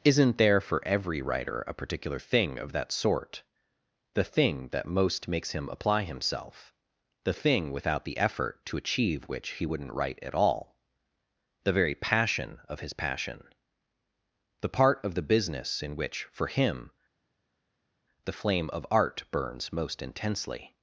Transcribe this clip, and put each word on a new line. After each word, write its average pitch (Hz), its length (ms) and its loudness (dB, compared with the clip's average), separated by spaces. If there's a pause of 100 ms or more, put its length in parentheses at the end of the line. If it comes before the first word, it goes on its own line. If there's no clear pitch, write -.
Isn't 135 360 6
there 104 200 8
for - 240 0
every 90 380 0
writer 64 460 -2
a - 80 -8
particular 73 420 -4
thing 82 400 0
of 67 140 -8
that 69 200 -4
sort, - 520 0 (720)
the 98 80 4
thing 73 460 0
that - 180 -4
most 90 400 2
makes 85 240 -2
him 73 180 -4
apply 107 340 0
himself, - 720 -8 (500)
the 95 100 2
thing 95 380 2
without 71 320 -2
the - 140 -8
effort - 480 -2
to - 120 -4
achieve 82 520 -2
which 64 220 -6
he - 140 -4
wouldn't 71 280 -4
write 67 300 -2
at 65 100 -8
all, 76 440 0 (880)
the 98 80 4
very 85 220 4
passion 110 640 -2 (100)
of 76 100 -6
his 73 140 -8
passion, 65 500 -6 (1160)
the - 80 -2
part 135 340 4
of 92 120 -2
the 87 80 0
business 80 600 0
in 73 140 -6
which, - 340 -6
for - 160 -4
him, 73 440 -2 (1300)
the - 80 -4
flame 90 400 0
of 80 180 -6
art 107 400 2
burns 64 420 -4
most 80 300 -4
intensely? 65 800 -6